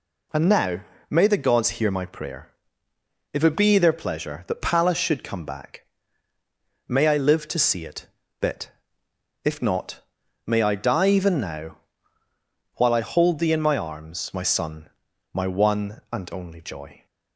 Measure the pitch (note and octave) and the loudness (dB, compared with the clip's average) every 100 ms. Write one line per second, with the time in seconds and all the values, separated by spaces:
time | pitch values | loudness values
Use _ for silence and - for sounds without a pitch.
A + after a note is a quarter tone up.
0 | _ _ _ D3+ E3+ G3+ F#2+ F2+ - - | _ _ _ 0 4 4 2 -4 -8 -20
1 | _ D3+ G3 G3 C3 A#2+ A2+ - G#2+ F#2+ | _ 2 4 2 4 2 2 0 0 0
2 | F2+ - C#2+ C2+ - _ _ _ _ _ | -6 -8 -10 -10 -16 _ _ _ _ _
3 | _ _ _ D3 D#3+ D3 G#3 G3+ E3 D#3 | _ _ _ 2 2 4 4 6 4 2
4 | G2 D#2+ D#2+ D2+ - - - E3+ F3 E3+ | -4 -4 -6 -10 -6 -4 0 2 2 0
5 | - C3+ - F#2 D2+ C#2 - - _ _ | -2 -4 -4 -8 -6 -10 -12 -20 _ _
6 | _ _ _ _ _ _ _ _ - B2 | _ _ _ _ _ _ _ _ -2 2
7 | D#3 D3+ C3+ D#3 - D#3 - F2+ D#2 - | 2 4 4 2 0 -2 -2 -2 -8 -12
8 | - _ _ _ F#2 - - _ _ _ | -18 _ _ _ -4 -4 -14 _ _ _
9 | _ _ _ _ D3+ - A2+ F#2 - - | _ _ _ _ -4 0 0 0 -4 -18
10 | _ _ _ _ - A2+ G#2 G2+ A#2+ C#3+ | _ _ _ _ -2 2 2 2 0 2
11 | G3 G3 G3 E3+ F#2 D#2 D#2+ D#2+ _ _ | 2 2 2 0 -2 -6 -10 -14 _ _
12 | _ _ _ _ _ _ _ - B2 A#2 | _ _ _ _ _ _ _ 0 2 2
13 | A2 E3+ F3 D#3 E3 D#3 D#3 C3+ E2 D#2 | 2 2 2 2 0 2 0 0 -4 -8
14 | D#2 D#2+ - F#2+ F2+ - E2 D#2 D#2 _ | -12 -10 -6 -4 -2 -2 -4 -8 -16 _
15 | _ _ _ F#2+ F#2+ F#2 G#2+ G#2 G2+ A2 | _ _ _ -4 -2 2 2 2 -4 -10
16 | _ A2+ F2+ F#2+ F2 E2 - D2 C#2+ - | _ -8 -6 -10 -10 -12 -12 -12 -14 -18
17 | _ _ _ | _ _ _